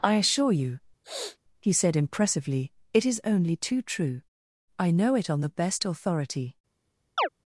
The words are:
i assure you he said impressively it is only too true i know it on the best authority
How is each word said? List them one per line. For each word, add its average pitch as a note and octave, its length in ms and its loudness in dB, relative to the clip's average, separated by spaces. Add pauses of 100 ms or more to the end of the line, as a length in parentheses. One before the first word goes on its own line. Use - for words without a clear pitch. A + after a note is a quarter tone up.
i G#3 120 4
assure B3+ 360 2
you C3 280 0 (800)
he G3 120 2
said E3+ 220 2
impressively C#3+ 760 0 (220)
it A3+ 140 4
is A#3 160 0
only F3+ 320 2
too B3+ 260 -4
true C3+ 400 -4 (560)
i F3+ 140 2
know G#3 240 4
it A3 140 -2
on D3 120 0
the D3 80 -2
best F3 340 -4
authority D3+ 760 -4 (920)